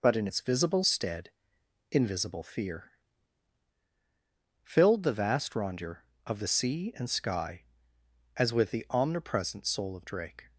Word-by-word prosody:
But, 120 -2 +6
in 105 -2 -1
its 95 - -1
visible 170 +9 +2
stead, 85 - +1 0.6
invisible 110 -10 0
fear - - -7 1.7
Filled 195 +5 +6
the 150 -5 +2
vast 110 +7 -1
rondure 90 - -5 0.2
of 110 -2 -4
the 105 - -5
sea 165 - +1
and 120 -1 -6
sky - - -2 0.7
As 120 -2 +3
with 115 -3 +3
the 115 - -4
omnipresent 155 +7 -1
soul 95 -2 -1
of 90 - -14
Drake. - - -9
120 Hz, 130 wpm, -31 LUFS, 100-150 Hz, 1.7 s, But